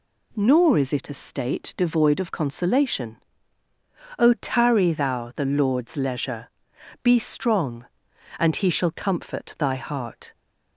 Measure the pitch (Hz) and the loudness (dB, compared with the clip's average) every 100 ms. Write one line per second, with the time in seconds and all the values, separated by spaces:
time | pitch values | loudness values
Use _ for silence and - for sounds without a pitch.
0 | _ _ _ - 208 311 349 180 135 143 | _ _ _ 0 4 6 6 4 2 -2
1 | - 143 - - 123 151 - - 175 160 | -4 -10 -8 -4 -4 -4 -6 -2 0 4
2 | 151 147 185 - 143 - 180 247 277 - | 4 2 -2 -2 -4 0 0 2 0 -2
3 | 117 110 _ _ _ _ _ _ _ _ | -6 -10 _ _ _ _ _ _ _ _
4 | - - 240 233 - - 240 226 180 156 | -20 2 4 4 0 2 2 4 2 2
5 | 139 123 117 - 139 143 135 127 117 147 | -2 -2 -6 -4 -2 2 2 0 -4 -4
6 | 135 123 - 113 117 _ _ _ - - | -4 -4 -6 -8 -10 _ _ _ -20 -2
7 | - 240 - - 240 214 135 117 - _ | 2 2 0 -4 0 0 0 -6 -16 _
8 | _ _ - - 165 - 185 - 170 - | _ _ -20 0 0 2 0 2 -2 -2
9 | - 185 - - - - 143 131 - 143 | -2 -2 -4 -10 -10 -4 -4 -4 -6 -8
10 | 117 - - _ _ _ _ | -8 -12 -20 _ _ _ _